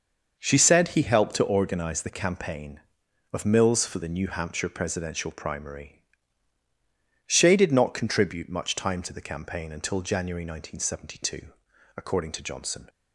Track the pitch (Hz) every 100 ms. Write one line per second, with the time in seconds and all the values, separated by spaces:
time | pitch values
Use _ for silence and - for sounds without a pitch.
0 | _ _ _ _ - 139 - 175 175 160
1 | - 117 101 - - 101 95 90 82 82
2 | - - 95 87 - 78 73 73 _ _
3 | _ _ _ - 107 110 113 117 - 92
4 | 82 85 95 90 85 - 90 - 85 90
5 | 82 80 85 - - 73 73 71 71 _
6 | _ _ _ _ _ _ _ _ _ _
7 | _ _ - - 170 196 185 131 113 -
8 | 113 - 95 85 - 87 - - 95 90
9 | 87 87 - 76 80 87 80 78 - 98
10 | 90 98 90 87 85 78 - 80 - -
11 | 76 - - 71 - _ _ _ _ -
12 | - 95 80 - - 65 - - - _
13 | _